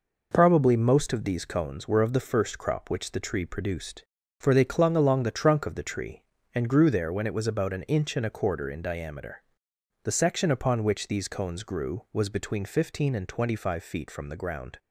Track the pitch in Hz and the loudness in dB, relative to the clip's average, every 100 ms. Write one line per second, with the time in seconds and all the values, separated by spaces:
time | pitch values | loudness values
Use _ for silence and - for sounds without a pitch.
0 | _ _ _ - 175 165 131 117 120 143 | _ _ _ 4 6 8 6 6 6 4
1 | - 120 104 85 - - 76 71 - 107 | 4 -4 -2 -4 -4 -4 -4 -8 0 2
2 | 110 127 - 120 101 - - - - 90 | 4 0 2 0 0 -2 -4 -4 -4 -6
3 | - 95 - 98 85 - 98 85 - - | -4 -8 -4 -4 -4 -4 -4 -4 -8 -16
4 | _ _ _ _ - 131 123 - 165 165 | _ _ _ _ 4 4 4 2 2 4
5 | 143 135 120 - 156 151 - - - - | 4 4 0 2 4 4 0 -6 -8 -8
6 | 57 - _ _ _ 120 117 139 160 101 | -10 -12 _ _ _ -4 2 4 6 4
7 | 80 95 107 92 113 107 95 92 - 151 | 0 -2 -2 -2 -2 -2 -2 -4 0 0
8 | 147 143 110 - 104 78 69 73 87 85 | 0 -4 -4 -2 -2 -2 -6 -6 -6 -6
9 | 80 71 58 - _ _ _ _ _ _ | -8 -10 -14 -16 _ _ _ _ _ _
10 | - - 170 - 180 131 131 120 107 101 | -6 0 0 0 0 2 0 2 2 0
11 | - 104 92 - 92 85 107 90 65 95 | -2 -4 -4 -6 -6 -6 -6 -4 -4 -6
12 | _ 107 101 101 - 107 95 - 165 - | _ -4 -2 -4 -6 -6 -2 -2 -2 -2
13 | 143 120 92 - 120 110 98 85 - 90 | -2 -2 -6 -4 -2 -2 -2 -4 -4 -8
14 | 69 - 71 90 90 76 64 - _ | -6 -10 -10 -8 -6 -6 -10 -16 _